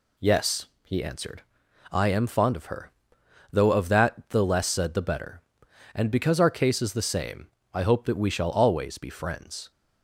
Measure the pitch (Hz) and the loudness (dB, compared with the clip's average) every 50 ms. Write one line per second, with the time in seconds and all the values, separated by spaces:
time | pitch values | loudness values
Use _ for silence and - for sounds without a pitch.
0 | _ _ _ _ 95 101 104 - - - - - - _ _ _ _ _ 95 87 | _ _ _ _ 2 2 2 2 2 -2 -6 -6 -8 _ _ _ _ _ -4 -4
1 | 85 78 65 - - - - - _ _ _ _ _ _ _ _ _ - - 90 | -4 -6 -8 -10 -12 -12 -14 -16 _ _ _ _ _ _ _ _ _ -4 -2 0
2 | 101 104 92 104 120 120 - 110 104 123 117 78 - - - - - - _ _ | 2 2 2 0 -2 0 2 2 2 2 0 -4 -8 -12 -12 -12 -14 -20 _ _
3 | _ _ _ _ _ _ _ _ - _ - 101 101 107 90 104 92 85 104 107 | _ _ _ _ _ _ _ _ -20 _ 2 4 4 4 4 2 2 2 4 4
4 | 113 120 - - - _ - 110 98 90 90 90 - - - - 87 82 78 98 | 4 4 2 -6 -14 _ 0 0 2 2 2 0 0 -2 -2 -2 -2 0 -2 -2
5 | 87 - 80 - - - - - _ _ _ _ _ _ _ - - - - - | -2 -2 -4 -6 -8 -14 -16 -20 _ _ _ _ _ _ _ -20 -20 -12 -4 -2
6 | 110 110 110 127 - 156 170 156 170 160 - - 135 127 127 - 123 107 - 113 | -2 0 0 0 2 2 4 4 4 2 4 2 0 0 2 0 -4 -2 -2 -4
7 | 107 - - 92 64 58 50 50 - _ _ _ _ _ - 92 90 104 120 120 | -4 -2 -4 -4 -4 -6 -10 -14 -16 _ _ _ _ _ -4 -2 2 2 2 2
8 | _ - 90 101 104 98 - - 87 85 - 104 117 120 87 76 67 69 - - | _ -4 -2 0 -2 -2 0 -2 -2 0 2 2 2 4 2 0 -4 -8 -10 -12
9 | - 64 - - - 87 82 - - - - - - - _ _ _ _ _ _ | -12 -14 -10 -8 -8 -8 -8 -8 -12 -16 -16 -16 -16 -18 _ _ _ _ _ _